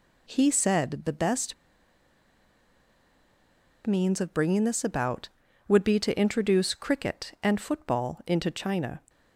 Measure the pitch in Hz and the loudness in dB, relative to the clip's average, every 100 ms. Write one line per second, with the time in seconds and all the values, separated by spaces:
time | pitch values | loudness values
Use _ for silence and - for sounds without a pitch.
0 | _ _ - - 277 - 190 185 139 127 | _ _ -6 2 2 2 2 2 0 -4
1 | - 151 170 247 - - _ _ _ _ | -6 -2 -2 -2 -6 -12 _ _ _ _
2 | _ _ _ _ _ _ _ _ _ _ | _ _ _ _ _ _ _ _ _ _
3 | _ _ _ _ _ _ _ _ - 190 | _ _ _ _ _ _ _ _ -2 2
4 | 185 190 180 - 156 196 220 233 185 147 | 2 0 -2 0 2 2 0 -2 -4 -2
5 | 123 - - _ _ _ - 202 196 208 | -4 -4 -12 _ _ _ 4 4 6 2
6 | - - 208 226 202 190 185 - - 277 | 0 0 0 2 2 2 2 -6 -4 -4
7 | - - - - 202 208 - 302 - 123 | -4 -8 -14 -4 -2 -2 -2 -6 -2 -2
8 | 123 156 - 175 170 - 196 196 131 - | -2 -8 -2 0 0 -4 -4 -4 -4 -8
9 | _ _ _ | _ _ _